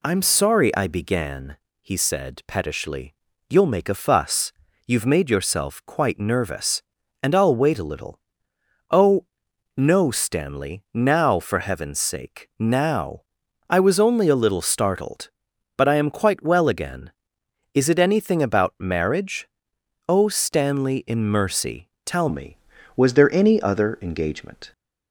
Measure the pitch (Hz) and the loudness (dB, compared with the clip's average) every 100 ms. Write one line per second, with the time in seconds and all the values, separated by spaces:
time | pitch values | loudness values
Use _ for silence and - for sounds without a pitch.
0 | 143 185 - - 202 226 120 - 95 87 | 0 0 0 2 4 4 4 2 -2 -4
1 | 80 90 73 69 67 73 _ _ - 92 | -2 -4 -4 -8 -14 -18 _ _ -8 -4
2 | - 71 67 64 - 98 80 - - 69 | -2 -4 -8 -14 -6 -4 -4 -6 -8 -10
3 | 69 _ _ _ _ 156 185 98 - 98 | -12 _ _ _ _ 2 2 -2 -4 -4
4 | - 107 - - - _ _ _ - 120 | 2 2 2 -6 -6 _ _ _ -2 -2
5 | 117 156 160 101 - 85 71 - - - | 2 0 2 0 0 -4 -6 -10 -12 -2
6 | 135 87 104 123 101 - - - _ _ | -2 -2 -2 -2 -4 -6 -6 -6 _ _
7 | _ _ 135 180 196 120 143 135 78 73 | _ _ -2 2 2 2 0 0 -6 -10
8 | - - _ _ _ _ _ _ _ 180 | -12 -18 _ _ _ _ _ _ _ 4
9 | 202 196 _ _ _ _ _ - 139 190 | 4 2 _ _ _ _ _ 0 2 4
10 | 160 - - 85 69 71 71 92 _ - | 2 -2 -4 -6 -6 -10 -10 -12 _ -2
11 | 127 160 151 90 - 92 98 92 73 71 | 0 2 2 0 -2 -4 -4 -6 -6 -6
12 | - 69 64 - - _ 113 127 156 127 | -6 -6 -12 -20 -20 _ 0 0 0 -2
13 | 71 - _ _ _ _ _ 180 190 185 | -6 -12 _ _ _ _ _ 4 4 4
14 | 220 240 180 135 110 92 - - 101 90 | 4 4 4 4 2 0 -2 0 0 0
15 | 64 - - _ _ _ _ - 135 147 | -8 -12 -18 _ _ _ _ 0 2 2
16 | 147 - 214 190 151 175 156 87 71 65 | 0 0 0 0 0 2 2 0 -8 -12
17 | 67 _ _ _ _ _ _ 143 135 170 | -18 _ _ _ _ _ _ -2 0 2
18 | 180 214 - 170 131 104 92 _ 92 87 | 2 0 0 -2 0 2 0 _ -4 -2
19 | 90 160 196 - - _ _ _ _ _ | 0 -2 -6 -12 -14 _ _ _ _ _
20 | - 190 208 - - 160 143 143 135 131 | 0 2 2 0 -2 0 0 -2 -2 -4
21 | - 117 107 104 98 - - 57 - _ | -4 -2 0 0 0 -4 -6 -10 -16 _
22 | - 175 160 - - - _ - - - | -6 -2 -2 -4 -12 -20 _ -20 -10 0
23 | 127 127 143 170 214 220 101 98 104 - | 4 6 6 6 4 4 0 0 -2 -2
24 | 90 82 78 76 - - - _ _ _ | -8 -4 -4 -6 -14 -20 -20 _ _ _
25 | _ | _